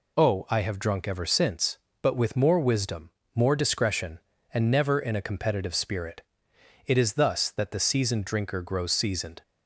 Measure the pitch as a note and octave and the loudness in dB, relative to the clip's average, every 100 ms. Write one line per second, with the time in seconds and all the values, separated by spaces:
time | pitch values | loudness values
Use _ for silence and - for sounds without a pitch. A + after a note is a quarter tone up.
0 | _ - D3+ F#2+ - A2+ G2+ G2 A2 G2 | _ 4 4 4 0 0 0 -2 0 0
1 | G2 F2+ F2 - D#3 - - - _ _ | -2 -4 -2 0 0 0 -6 -6 _ _
2 | C#3 B2+ A2+ B2 C#3+ F3 B2+ A2 G2 E2+ | -2 0 0 4 4 4 2 2 0 -8
3 | E2+ _ _ A2+ A#2+ C#3+ - - A2+ - | -10 _ _ 2 2 2 0 0 0 0
4 | E2 D#2+ _ _ _ A#2+ A2+ C3+ C#3+ C#3+ | -6 -10 _ _ _ 0 2 2 2 0
5 | B2 G#2+ - G2 A2 G2+ F#2 - - F#2+ | 0 -4 -4 -4 -2 -2 -4 -6 -4 -6
6 | E2 - _ _ _ _ - _ - B2+ | -6 -12 _ _ _ _ -20 _ 0 2
7 | A#2 - C#3 F#2 - - G#2 G2+ - C3+ | 2 2 0 0 -4 -4 -4 -2 -2 0
8 | B2 A2+ G2 G#2+ G2+ F#2+ F2 F#2+ F2 - | 0 -2 -2 -4 -2 -6 -4 -4 -2 -2
9 | G#2+ F2+ E2 D#2+ _ _ | -2 -4 -6 -14 _ _